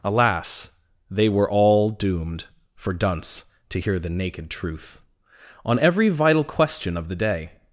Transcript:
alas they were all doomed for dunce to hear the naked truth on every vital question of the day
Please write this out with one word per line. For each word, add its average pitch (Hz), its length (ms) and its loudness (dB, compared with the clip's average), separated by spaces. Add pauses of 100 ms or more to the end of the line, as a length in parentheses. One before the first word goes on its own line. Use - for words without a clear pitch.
alas 104 680 -2 (380)
they 107 180 2
were 101 220 2
all 104 400 4
doomed 87 560 -2 (300)
for - 180 -6
dunce 87 520 -2 (240)
to 95 100 -6
hear 92 220 -2
the 82 100 -6
naked 85 420 -6
truth - 500 -10 (640)
on 120 140 2
every 180 300 4
vital 156 360 4
question 120 520 -2
of 82 120 -8
the 92 60 -6
day 85 380 -4 (200)